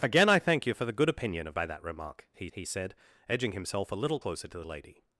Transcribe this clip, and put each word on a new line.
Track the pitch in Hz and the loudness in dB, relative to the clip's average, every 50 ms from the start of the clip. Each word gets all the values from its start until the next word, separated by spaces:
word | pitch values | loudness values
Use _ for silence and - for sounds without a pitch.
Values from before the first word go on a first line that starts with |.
| - | 0
"Again | - - 160 202 208 | 6 6 6 8 8
I | 202 175 | 8 6
thank | - 175 165 143 - | 6 4 2 2 2
you | 123 110 | -2 -2
for | - 123 | 0 -2
the | 117 | -4
good | 110 113 151 160 | 2 2 2 2
opinion | 151 - 127 107 87 82 80 | 2 0 -4 -4 -2 -4 -6
of | 80 73 | -4 -2
by | 85 82 | -2 -2
that | 82 78 78 | -2 -4 -8
remark," | 78 85 80 80 78 76 - - _ _ _ | -8 -10 -8 -8 -10 -10 -10 -14 _ _ _
he | - 95 92 | -12 -12 -10
he | - 101 87 | -10 -10 -10
said, | - - 98 92 95 - _ _ _ _ _ _ - | -8 -6 -6 -6 -6 -10 _ _ _ _ _ _ -4
edging | 120 120 127 110 | -2 -2 -2 -2
himself | 92 98 87 - - 101 98 - | -2 -4 -6 -4 -4 -4 -4 -4
a | 101 | -4
little | 98 113 151 160 | -4 -2 -2 -4
closer | 135 - 101 82 - - | -2 -4 -6 -6 -6 -10
to | - - | -12 -12
the | 87 80 | -12 -10
lady. | 82 80 73 - - - _ _ _ _ | -10 -12 -12 -12 -16 -20 _ _ _ _